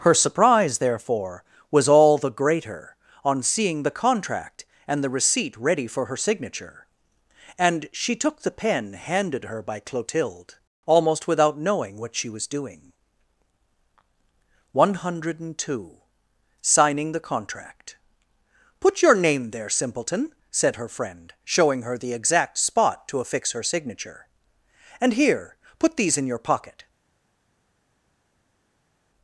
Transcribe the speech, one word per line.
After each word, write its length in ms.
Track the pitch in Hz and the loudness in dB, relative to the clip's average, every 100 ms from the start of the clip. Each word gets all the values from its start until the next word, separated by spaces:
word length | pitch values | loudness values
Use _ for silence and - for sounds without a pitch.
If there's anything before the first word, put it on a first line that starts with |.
Her 120 | 170 | 6
surprise, 640 | 156 143 - 226 226 170 120 | 4 2 4 4 4 2 0
therefore, 640 | 127 113 - 113 92 90 _ _ _ | -2 -2 -2 -4 -4 -12 _ _ _
was 180 | 147 139 | 2 8
all 300 | 147 151 147 | 8 8 6
the 140 | 135 | 0
greater, 640 | 110 143 165 110 87 - _ _ _ | 0 0 0 -4 -16 -16 _ _ _
on 200 | 143 135 | -2 0
seeing 400 | 120 - 202 151 | -2 0 -2 0
the 140 | 143 - | -4 -2
contract 680 | 240 233 156 104 - - - _ - | 0 0 -4 -8 -8 -20 -20 _ -6
and 160 | 147 | -4
the 80 | 139 | -2
receipt 440 | 127 - 254 160 | -2 0 0 -4
ready 300 | 107 131 170 | -4 -2 -2
for 200 | 117 - | -4 -6
her 120 | 123 127 | -6 -4
signature, 720 | - 214 117 - 98 - _ _ _ _ _ _ - - | -2 -2 -6 -12 -16 -20 _ _ _ _ _ _ -20 0
and 300 | 175 170 147 | 0 0 -8
she 240 | - - | -8 -6
took 260 | 240 302 302 | -2 -4 -4
the 80 | 185 | -8
pen 440 | - 220 156 104 | -4 -4 -2 -6
handed 520 | 95 113 185 196 127 | -14 -4 -2 -2 -6
her 160 | 104 110 | -8 -10
by 180 | 110 107 | -8 -10
Clotilde 760 | - 127 113 160 127 87 - - _ _ - | -8 -8 -4 -4 -4 -8 -20 -20 _ _ 4
almost 400 | 165 160 156 - | 4 4 0 -2
without 320 | 156 151 147 | 2 2 2
knowing 380 | 170 196 107 104 | -4 -2 -4 -10
what 180 | 117 | -10
she 120 | - 120 | -8 -8
was 200 | 107 - | -8 -8
doing. 440 | 143 131 80 69 _ _ _ _ _ _ _ _ _ _ _ _ _ _ _ _ _ _ | -8 -8 -14 _ _ _ _ _ _ _ _ _ _ _ _ _ _ _ _ _ _ _
One 240 | 127 175 | 4 4
hundred 440 | 185 180 170 160 160 165 156 | 2 -6 -6 -6 -8 -10 -10
two 380 | - 127 85 - _ _ _ _ _ _ | -6 -8 -8 -20 _ _ _ _ _ _
SIGNING 480 | - - 151 143 156 | 2 4 4 2 -6
THE 80 | 160 | -8
CONTRACT." 760 | - 127 101 98 - - - - _ _ _ _ _ _ _ _ | -6 -6 -6 -14 -16 -20 -20 -20 _ _ _ _ _ _ _ _
Put 240 | 381 392 | 0 4
your 120 | 339 | 4
name 360 | 214 170 139 117 | 6 4 0 -4
there, 180 | 117 104 | -8 -4
simpleton!" 600 | - 131 113 113 185 311 _ _ | -4 -4 -6 -6 -4 -4 _ _
said 260 | - 147 113 | 0 0 0
her 100 | 117 | -12
friend, 460 | - 110 87 85 _ | -6 -8 -8 -20 _
showing 380 | - - 156 131 | -2 2 4 2
her 160 | 117 123 | -4 -6
the 140 | 123 | -6
exact 440 | 120 113 170 139 - | -4 0 0 0 -4
spot 500 | - - 196 - - | -2 2 2 0 -8
to 120 | 135 | -8
affix 320 | 120 135 - | -4 -6 -4
her 120 | 120 | -6
signature," 640 | 107 170 143 98 - - _ _ _ _ _ _ - - | -4 -4 -6 -12 -14 -16 _ _ _ _ _ _ -20 -2
and 120 | 247 | 0
here, 440 | 220 285 123 87 _ _ _ | 4 2 2 -4 _ _ _
put 180 | 320 | -2
these 220 | - 185 147 | 0 0 0
in 80 | |
your 140 | 131 120 | -2 -4
pocket." 460 | - 143 - _ - _ _ _ _ _ _ _ _ _ _ _ _ _ _ _ _ _ _ _ _ _ _ _ | -2 -2 -2 _ -20 _ _ _ _ _ _ _ _ _ _ _ _ _ _ _ _ _ _ _ _ _ _ _